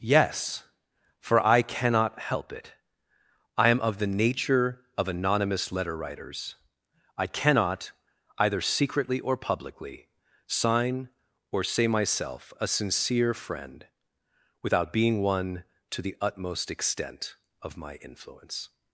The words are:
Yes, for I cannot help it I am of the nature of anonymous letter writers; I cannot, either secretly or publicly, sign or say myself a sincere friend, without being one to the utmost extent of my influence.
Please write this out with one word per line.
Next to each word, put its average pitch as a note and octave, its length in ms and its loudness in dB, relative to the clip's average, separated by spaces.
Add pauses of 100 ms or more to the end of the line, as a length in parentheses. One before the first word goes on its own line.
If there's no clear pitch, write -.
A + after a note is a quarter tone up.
Yes, - 600 2 (560)
for - 260 4
I A#2+ 160 6
cannot A#2 560 0
help - 340 -6
it - 220 -14 (800)
I A2+ 140 6
am A#2+ 120 4
of A2 180 0
the G#2 80 0
nature B2 720 0 (160)
of F#2 100 0
anonymous G2 640 0
letter F2 240 -2
writers; C#2+ 600 -10 (640)
I F#2+ 80 0
cannot, G2+ 640 2 (460)
either G2+ 240 2
secretly C3 580 0
or B2+ 160 -2
publicly, C#2 720 -6 (400)
sign B2 600 0 (420)
or F#2+ 120 0
say - 220 2
myself G2+ 760 -2
a A2 40 0
sincere A#2 680 0
friend, C#2 540 -10 (760)
without F2 320 0
being A2+ 260 2
one F#2 460 0 (240)
to - 120 -6
the F#2+ 200 -6
utmost F#2 480 -4
extent - 680 -6 (260)
of D#2 140 -10
my D2 200 -10
influence. - 720 -14 (240)